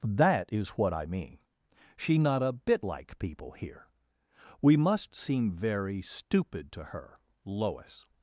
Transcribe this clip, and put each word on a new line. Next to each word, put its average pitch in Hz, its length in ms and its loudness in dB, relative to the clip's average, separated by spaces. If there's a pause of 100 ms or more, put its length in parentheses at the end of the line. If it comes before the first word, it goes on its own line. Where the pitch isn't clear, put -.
"That 113 480 2
is 107 180 -2
what 95 240 2
I 78 120 -4
mean. 87 340 -6 (580)
She 160 200 2
not 139 260 2
a 131 80 0
bit 220 340 0
like 76 360 -8
people 73 340 -8
here. - 360 -12 (720)
We 147 160 8
must 185 380 0
seem 120 380 -2
very 98 480 -2
stupid - 720 -2
to 78 120 -12
her, - 340 -12 (260)
Lois." 107 640 -6 (160)